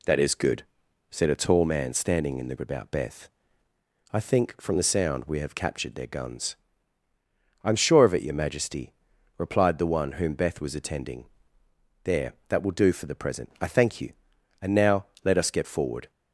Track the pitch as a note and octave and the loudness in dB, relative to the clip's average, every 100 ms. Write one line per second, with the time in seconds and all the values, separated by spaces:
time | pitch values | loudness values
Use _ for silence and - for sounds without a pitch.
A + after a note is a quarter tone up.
0 | - C#2+ C#2+ - C2+ A1+ - _ _ _ | 2 2 2 2 0 0 -8 _ _ _
1 | _ - D#2+ C#2+ - F2 E2 D2+ B1+ B1 | _ -2 0 0 2 4 4 0 -2 -4
2 | - F2 D2 C2 B1+ C2 - C2+ - D2+ | 0 0 0 -6 -8 -8 -8 -8 -6 -6
3 | B1 - - _ _ _ _ _ _ _ | -6 -10 -20 _ _ _ _ _ _ _
4 | _ G#2+ - B2+ A#2 - - F2 E2+ G2+ | _ -6 0 0 0 -6 -4 0 0 0
5 | E2+ C2+ C#2 D2+ D2 - F#2 - B1+ - | 0 -2 -4 -6 -6 -4 -6 -4 -10 -10
6 | B1 D2+ B1+ A#1+ - - _ _ _ _ | -10 -8 -10 -8 -10 -12 _ _ _ _
7 | _ _ _ _ _ _ G#2 A2 - D#3+ | _ _ _ _ _ _ -2 0 6 8
8 | A#2 F2 C#2+ D2 D2+ D2 - D2+ A#1+ _ | 8 4 -2 -4 -4 -4 -8 -8 -10 _
9 | _ _ _ - F2 - F2+ D#2 E2+ E2 | _ _ _ -10 -2 2 2 2 0 0
10 | C#2+ C#2+ E2+ D2+ F2 - D2 C#2+ - D2+ | -2 -2 -4 0 -2 -2 -8 -8 -6 -8
11 | C2 B1 B1+ _ _ _ _ _ _ _ | -8 -12 -16 _ _ _ _ _ _ _
12 | - E2 B1 - _ E2+ F#2+ F2+ G2 - | -2 -2 -2 -10 _ -2 -2 4 2 2
13 | C#2+ C#2+ - B1+ - _ - - A#2+ - | -8 -6 -6 -6 -12 _ 0 4 2 0
14 | B2+ _ _ _ _ _ F#2+ G2+ G#2 G2+ | -12 _ _ _ _ _ 0 4 4 2
15 | - _ F#2+ F#2 E2 E2 C#2+ - C2+ A#1+ | -2 _ 2 2 2 -4 -4 -4 -4 -6
16 | - _ _ | -12 _ _